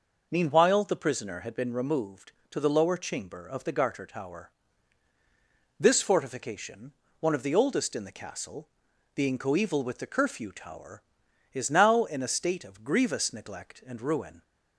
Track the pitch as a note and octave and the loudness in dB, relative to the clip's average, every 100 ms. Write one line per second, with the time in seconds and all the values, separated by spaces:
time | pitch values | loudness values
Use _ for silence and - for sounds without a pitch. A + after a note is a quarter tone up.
0 | _ _ _ E3 E3 D#3 F3 G3+ G3+ F3 | _ _ _ 0 4 6 8 6 2 0
1 | D#3+ B2+ G#2 F2 G#2 A#2 B2 A#2+ C3+ D3+ | 0 0 -4 -8 -8 -4 -2 -2 0 0
2 | G2+ F#2+ - _ _ - C#3+ D3+ E3 F3 | -2 -10 -20 _ _ 0 4 4 4 0
3 | - D3+ F#2 F2+ F2 C3+ - C#3+ B2+ - | -4 -6 -8 -14 -10 -6 -4 0 0 -2
4 | F#2+ A2 F#2 E2+ F2 _ _ _ _ _ | -12 -12 -12 -14 -18 _ _ _ _ _
5 | _ _ _ _ _ _ _ _ F3+ C4 | _ _ _ _ _ _ _ _ 4 4
6 | - F3+ C3+ B2+ B2+ G2+ - G2 B2+ _ | 2 0 0 -10 -10 -10 -12 -14 -20 _
7 | _ _ D#3+ D3 C3 E3+ C4+ E3+ - B2 | _ _ 0 0 2 4 4 0 -4 -6
8 | F#2+ - G2+ - - B2 D#3+ _ _ _ | -10 -12 -14 -12 -12 -12 -16 _ _ _
9 | _ - C#3 B2+ C3+ D#3 G#3+ D3 B2 A#2 | _ -2 -2 0 0 2 2 0 -2 -6
10 | - - C#4 - G#2 - - D#2+ C#2+ G#2 | -4 0 0 -2 -10 -10 -16 -16 -16 -18
11 | _ _ _ _ _ C3+ A#2+ D#3 G#3+ A#3 | _ _ _ _ _ -6 2 6 6 6
12 | G#3+ D3 B2+ - F3 F3+ G2 G2 A2+ G3+ | 0 -4 -4 -2 -2 -4 -8 -14 0 2
13 | B3 B2 - A2+ - F#2 F#2+ - - A#2+ | 2 0 -4 -6 -12 -14 -14 -20 -14 -6
14 | B2+ D3+ G2+ F2 _ _ _ | -2 -2 -4 -16 _ _ _